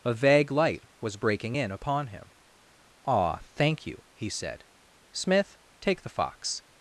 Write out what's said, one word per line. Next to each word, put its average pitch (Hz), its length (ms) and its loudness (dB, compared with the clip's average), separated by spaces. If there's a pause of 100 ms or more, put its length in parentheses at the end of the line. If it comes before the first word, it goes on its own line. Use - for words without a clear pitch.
A 123 100 0
vague 139 380 4
light 139 320 0 (160)
was 104 180 -6
breaking 110 400 0
in 127 160 -2
upon 139 380 -4
him. - 220 -16 (720)
"Aw, 95 360 2 (140)
thank 147 320 0
you," - 160 -12 (100)
he 107 160 -8
said. - 360 -8 (460)
"Smith, - 460 0 (240)
take 190 220 0
the - 60 -12
fox. - 540 -6 (180)